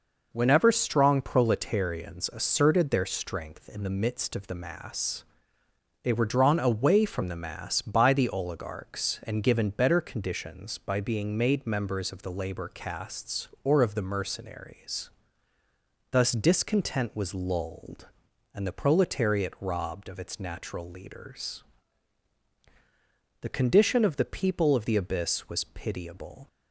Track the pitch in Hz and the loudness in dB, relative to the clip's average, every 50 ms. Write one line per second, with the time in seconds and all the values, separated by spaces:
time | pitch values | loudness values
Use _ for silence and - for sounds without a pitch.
0 | _ _ _ _ _ _ - 117 120 127 139 160 - 226 220 - - - - 147 | _ _ _ _ _ _ -2 0 4 6 6 8 6 6 4 4 -2 2 4 6
1 | 139 143 143 139 - - - 135 120 113 104 - - - - 104 95 87 85 82 | 6 6 4 2 0 2 4 4 6 6 2 2 0 -2 0 0 0 0 -2 -4
2 | 87 85 85 87 - - - 117 - - - - 147 151 156 180 165 139 - 95 | -8 -10 -8 -8 -8 -8 -6 -6 -4 -2 2 4 4 4 4 4 2 2 2 0
3 | 95 - - - - - - 90 78 78 78 - - - - 107 101 95 98 98 | 0 -2 -4 -8 -6 -6 -6 -6 -6 -8 -14 -16 -18 -12 -8 -4 -2 -2 0 0
4 | 104 120 127 - - - - 104 98 - 90 87 87 85 80 85 - - - - | 0 -2 -2 -4 -8 -6 -6 -8 -6 -6 -8 -8 -6 -10 -10 -10 -12 -10 -6 -4
5 | - - - - - _ _ _ _ _ _ _ _ _ _ _ _ _ _ _ | -4 -4 -6 -8 -12 _ _ _ _ _ _ _ _ _ _ _ _ _ _ _
6 | _ 127 117 110 117 107 - 127 131 139 156 170 127 127 113 107 123 147 190 208 | _ -2 2 2 0 2 4 4 6 6 6 4 4 2 2 4 4 4 6 6
7 | 220 202 - - 95 90 85 85 82 80 80 85 90 92 - - - 107 101 113 | 4 2 -2 -4 -4 -4 -4 -6 -6 -8 -8 -8 -8 -4 -4 -4 -4 0 4 6
8 | 120 131 135 139 127 107 - 98 90 87 85 82 - - - - - _ - - | 6 6 6 4 2 0 0 -2 -4 -4 -6 -6 -8 -8 -8 -10 -12 _ -10 -6
9 | - - - - - - 107 110 104 131 120 117 107 104 101 - 123 139 165 175 | -4 -4 -6 -6 -6 -4 -2 2 2 2 4 4 2 0 2 2 2 4 2 2
10 | - - - 113 95 92 85 - - 82 80 85 95 107 - - _ - 98 101 | 0 -2 -6 -4 -4 -4 -4 -4 -8 -10 -12 -12 -12 -12 -12 -10 _ -4 -4 -2
11 | 101 107 113 107 104 104 104 110 120 127 143 143 - 117 107 104 101 95 95 95 | -2 -2 -2 -2 -2 -2 0 0 2 2 2 0 0 -2 -2 -2 -2 -2 -2 -4
12 | 92 - 101 92 - 95 90 95 95 95 92 92 87 87 _ - - 92 85 82 | -4 -6 -8 -8 -8 -6 -4 -4 -4 -4 -4 -6 -8 -10 _ -8 -8 -6 -6 -6
13 | 92 - - - - - - - - - - _ _ 135 151 143 123 107 101 107 | -8 -10 -10 -12 -10 -8 -8 -8 -8 -10 -18 _ _ 4 6 6 4 4 2 -4
14 | 95 92 101 98 98 - - - 107 104 90 - - - - _ - - - - | -4 -2 -2 -2 -2 -4 -6 -10 -10 -14 -14 -14 -16 -16 -18 _ -12 -10 -10 -10
15 | - - _ _ _ _ _ _ _ _ _ _ _ _ _ _ _ _ _ _ | -10 -12 _ _ _ _ _ _ _ _ _ _ _ _ _ _ _ _ _ _
16 | _ _ - 127 123 - - 110 104 165 185 - - - - 208 - - - 139 | _ _ 4 4 4 4 2 2 4 4 2 2 0 0 0 0 0 0 -2 -2
17 | 123 113 - 110 101 90 - 92 92 92 90 85 82 82 85 - - - - - | -2 -2 -2 -4 -4 -2 -2 -4 -2 0 0 -2 -2 -4 -8 -12 -14 -14 -14 -16
18 | - - _ _ _ _ _ _ _ _ _ 104 98 95 - - - 143 156 185 | -18 -20 _ _ _ _ _ _ _ _ _ -6 -6 -4 -6 0 2 4 4 4
19 | 185 - - - 120 107 107 101 95 87 - - 101 95 87 87 85 82 82 95 | 4 2 2 0 2 2 2 2 0 -2 -4 -6 -4 -2 -2 -2 -2 -4 -6 -8
20 | - 101 95 95 90 - - - 98 90 85 - - - - 87 87 87 87 90 | -10 -12 -10 -10 -8 -10 -8 -8 -6 -6 -6 -8 -10 -8 -8 -8 -8 -8 -12 -12
21 | 98 - - - - - - - - - - - - _ _ _ _ _ _ _ | -14 -14 -14 -14 -14 -16 -12 -10 -10 -10 -10 -10 -16 _ _ _ _ _ _ _
22 | _ _ _ _ _ _ _ _ _ _ _ _ _ - _ _ _ _ _ _ | _ _ _ _ _ _ _ _ _ _ _ _ _ -20 _ _ _ _ _ _
23 | _ _ _ _ _ _ _ _ - 117 - - 127 123 135 202 214 - - 240 | _ _ _ _ _ _ _ _ -10 -6 -2 0 2 6 6 6 6 6 2 2
24 | 220 185 143 - 165 - - - - 190 180 - 170 151 139 120 107 117 110 104 | 2 2 2 0 -2 -2 -2 0 0 0 2 2 4 4 4 4 2 2 2 0
25 | 92 - 92 87 85 - - - - - - - - - _ - - 113 101 95 | 2 0 -2 -2 0 -2 -2 -4 -6 -6 -6 -6 -6 -6 _ -6 -6 -4 -4 -4
26 | 87 82 85 - 78 87 - 131 139 _ _ _ _ _ | -8 -10 -10 -12 -12 -12 -12 -16 -18 _ _ _ _ _